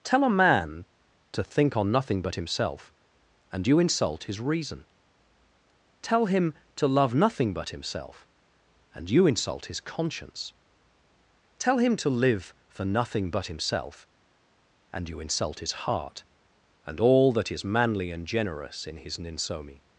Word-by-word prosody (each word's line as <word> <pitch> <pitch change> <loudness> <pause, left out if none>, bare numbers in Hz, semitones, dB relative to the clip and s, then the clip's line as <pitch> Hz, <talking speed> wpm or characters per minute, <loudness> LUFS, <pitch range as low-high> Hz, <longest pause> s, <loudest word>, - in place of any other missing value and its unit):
Tell 255 +2 +4
a 265 - +4
man 95 - +4 0.5
to - - -3
think 145 -4 +2
on 105 -1 +1
nothing 110 -8 +1
but 95 -1 -4
himself, 85 -4 -3 0.6
and 95 +2 -5
you 145 +3 +7
insult 175 -1 +2
his 105 -1 -7
reason; 150 +3 -3 1.2
tell 230 0 +2
him 180 -6 +1 0.2
to 145 - +3
love 135 -2 +3
nothing 135 - +3
but 85 - -6
himself, - - -9 0.7
and 85 +5 -10
you 180 +8 +7
insult 125 - -1
his - - -6
conscience; 165 -2 -6 1.1
tell 255 +1 +3
him 240 -1 +4
to 150 - 0
live 120 -6 +1
for - - -9
nothing 105 -1 -1
but 95 0 -3
himself, 80 -3 -4 0.8
and 85 -1 -8
you 80 0 -10
insult 80 0 -2
his - - -2
heart, - - -4 0.6
and - - -10
all 130 +3 +7
that 110 -3 -1
is - - -5
manly 105 -3 +1
and 85 0 -9
generous 85 -9 -4
in - - -11
his - - -8
ninsomi. 75 -4 -7
115 Hz, 145 wpm, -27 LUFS, 90-150 Hz, 1.2 s, you